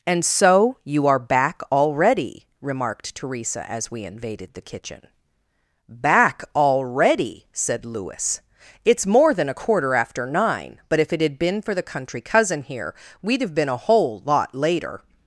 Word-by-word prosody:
"And 175 -1 +1
so 200 +7 +5
you 145 0 0
are 135 -1 +4
back 130 +6 0
already," 150 - +1
remarked 130 -6 -6
Teresa 130 -5 -7
as 115 0 -6
we 115 -2 -10
invaded 105 -2 -12
the - - -15
kitchen. - - -14 0.8
"Back 170 - +3
already!" 140 - +1
said - - -2
Louis. - - -5 0.4
"It's 460 - +4
more 275 +10 +6
than 145 - -2
a - - -4
quarter 155 - -1
after 120 +1 -1
nine, 220 - -2
but 160 -1 +2
if 155 +1 +1
it 165 -1 -2
had 145 -4 0
been 180 +5 -1
for 210 +1 -4
the 180 - -2
country 125 -6 -10
cousin 185 - +2
here, - - -9 0.3
we'd 250 +7 -1
have 210 -12 -4
been 150 -4 0
a 125 - -3
whole 210 - +2
lot 145 -2 0
later." 155 +4 -3
150 Hz, 160 wpm, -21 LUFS, 130-195 Hz, 0.8 s, more